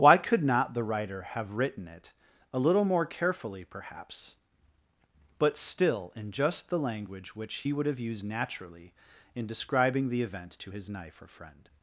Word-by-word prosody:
Why 145 +4 +13
could 190 0 +2
not 125 -3 +3
the 120 -1 -1
writer 105 -3 -3
have 105 +2 -7
written 110 -5 -2
it, 85 0 -18 0.4
a - - -4
little 175 +10 +5
more 180 -3 +3
carefully 160 - -2
perhaps, - - -12 1.1
but 150 - +4
still 165 - +2
in 105 -2 -9
just 145 - 0
the 175 - +1
language 105 - -6
which 110 0 -7
he 140 - -1
would 145 0 -1
have 145 -3 0
used 115 -3 -5
naturally 90 -5 -6 0.4
in 120 -2 -5
describing 130 +3 +2
the 120 0 0
event 95 -6 -6
to 95 - -12
his 100 0 -10
knife 95 -6 -11
or - - -18
friend? - - -19
115 Hz, 175 wpm, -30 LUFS, 100-145 Hz, 1.1 s, Why